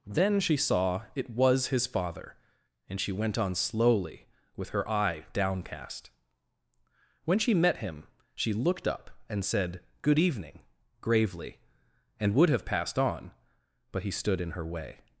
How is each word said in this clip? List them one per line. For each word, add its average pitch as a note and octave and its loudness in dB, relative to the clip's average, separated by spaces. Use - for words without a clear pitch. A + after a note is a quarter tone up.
Then G3 2
she D#3+ 2
saw F#2 0
it C#3 -6
was B2+ 2
his B2+ 0
father, F2 -4
and G2 -4
she - -4
went G#2 -2
on F#2+ 0
slowly, A2 0
with F#2+ -6
her G2+ -2
eye F#2+ 0
downcast. F#2+ -4
When F#3+ 2
she A3+ 2
met F3 4
him D#2+ -6
she - -2
looked C#3 0
up - -4
and G2+ -2
said F#2 -2
good D3 4
evening, D3 -2
gravely, G#2 0
and G#2 2
would D3+ 6
have A#2+ 2
passed F2 -2
on, G#2+ -2
but F2+ -4
he G2 -2
stood F#2 -2
in E2+ -4
her E2+ -6
way. E2 -8